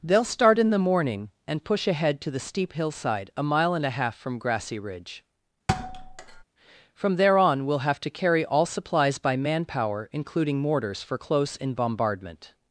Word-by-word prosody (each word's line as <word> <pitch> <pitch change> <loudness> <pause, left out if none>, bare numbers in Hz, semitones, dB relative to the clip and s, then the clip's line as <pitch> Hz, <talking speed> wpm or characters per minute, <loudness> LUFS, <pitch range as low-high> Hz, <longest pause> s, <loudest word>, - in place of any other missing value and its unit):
"They'll 205 +8 +4
start 220 -1 +6
in 225 -1 +5
the 205 -2 +3
morning, 140 - 0 0.2
and 155 -1 -5
push 210 -1 -1
ahead 150 -6 +1
to 155 - -5
the 135 - -5
steep 185 +8 -5
hillside 145 -11 -3
a 140 - -2
mile 155 +4 +2
and 155 -4 -1
a 135 - 0
half 120 -3 -2
from 125 -2 -8
Grassy 115 -2 -3
Ridge. 90 -4 -12 1.7
From 200 -3 -1
there 195 0 +6
on 160 -8 +4
we'll 145 +1 0
have 145 +1 0
to 150 0 -7
carry 170 -4 +3
all 150 +4 +3
supplies 160 -7 0
by 135 -2 0
manpower, 130 -8 -2
including 150 -1 -2
mortars 140 -9 -2
for 130 - -5
close 145 +1 -1
in 135 -2 -5
bombardment." 105 -8 -3
145 Hz, 175 wpm, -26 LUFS, 120-170 Hz, 1.7 s, start